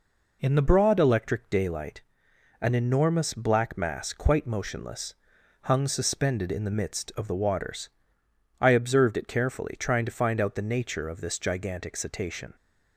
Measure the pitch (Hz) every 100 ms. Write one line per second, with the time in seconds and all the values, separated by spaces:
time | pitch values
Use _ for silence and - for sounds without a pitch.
0 | _ _ _ _ 135 143 143 185 214 202
1 | 143 113 - 117 _ 98 95 80 73 -
2 | _ _ _ _ _ _ 120 123 120 131
3 | 160 165 151 - 113 107 113 - 85 67
4 | - - - 151 127 110 - - 60 -
5 | - _ _ _ _ _ - 131 139 -
6 | - - 139 120 92 85 104 107 98 -
7 | - - 104 92 104 92 - - - _
8 | _ _ _ _ _ _ 127 120 120 135
9 | 123 104 - 120 127 - - - - 123
10 | 117 - 120 113 101 - 104 123 120 -
11 | 78 82 85 - 98 92 98 90 87 -
12 | 92 - 90 - 55 - _ _ _